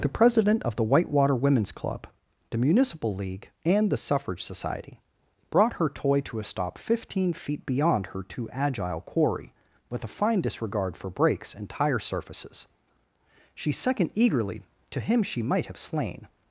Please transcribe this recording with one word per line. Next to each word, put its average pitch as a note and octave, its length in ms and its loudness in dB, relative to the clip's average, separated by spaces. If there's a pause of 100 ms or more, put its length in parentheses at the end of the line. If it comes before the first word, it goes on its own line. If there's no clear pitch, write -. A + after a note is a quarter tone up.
The C#3 80 0
president A3 540 4
of A2+ 140 -2
the A2 120 2
Whitewater C#3 460 4
Women's B2 360 4
Club, - 360 -6 (420)
the - 80 -2
Municipal D3 580 2
League F#2+ 360 -6 (120)
and G3+ 280 2
the C3 60 2
Suffrage A#2+ 440 -2
Society, - 580 -6 (520)
brought G#3+ 220 4
her D#3+ 160 -2
toy C#3+ 320 0
to A#2+ 180 -6
a G#2+ 40 -6
stop - 360 -4
fifteen F#3+ 540 -2
feet - 340 -6
beyond C3 400 2
her F#2+ 160 -8
too - 260 -8
agile A2 520 -2
quarry, A#2 520 0 (380)
with A#2+ 120 -4
a G#2+ 80 -8
fine G#3+ 300 0
disregard G#2 560 -2
for F#2+ 140 -8
brakes C3+ 420 0
and G#2 160 -10
tire C#3+ 300 0
surfaces. - 680 -6 (840)
She - 180 -2
second B3 440 0
eagerly A#2 480 2 (260)
to B2 120 -4
him G#3+ 200 2
she B2 220 -2
might D3 240 0
have - 100 -10
slain. A#2+ 500 -4 (240)